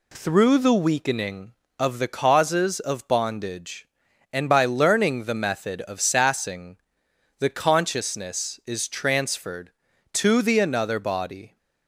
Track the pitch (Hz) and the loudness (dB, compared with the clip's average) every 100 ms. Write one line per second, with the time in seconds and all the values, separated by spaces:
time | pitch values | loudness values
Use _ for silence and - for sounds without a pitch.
0 | _ - - 170 233 277 254 220 160 151 | _ -10 2 4 6 6 4 4 2 0
1 | - 120 101 98 98 _ _ - 135 120 | -2 -2 -4 -6 -16 _ _ -4 -4 -2
2 | 123 - 131 147 151 175 190 180 135 135 | -6 2 4 6 4 0 -2 -4 -6 -6
3 | - 120 113 110 98 90 87 - _ _ | 0 0 0 -4 -8 -10 -12 -18 _ _
4 | _ _ _ 135 143 139 127 123 156 220 | _ _ _ -6 2 4 4 2 4 4
5 | 196 127 110 113 101 98 104 92 - 101 | 0 -2 -6 -4 -4 -4 -6 -8 -10 -4
6 | - 127 131 135 - 90 90 95 _ _ | 0 2 2 0 -8 -10 -14 -20 _ _
7 | _ _ _ _ 135 - 165 160 170 127 | _ _ _ _ -4 0 2 2 0 -6
8 | - 107 92 - - - - 117 - - | -6 -8 -8 -8 -10 -12 -10 -8 -6 -4
9 | 139 135 135 - 98 87 90 _ _ _ | 0 0 -2 -6 -8 -12 -14 _ _ _
10 | _ - 202 233 220 220 190 123 110 110 | _ 0 2 4 4 2 2 0 -2 -2
11 | 101 95 92 95 101 _ _ _ | -2 -4 -6 -10 -18 _ _ _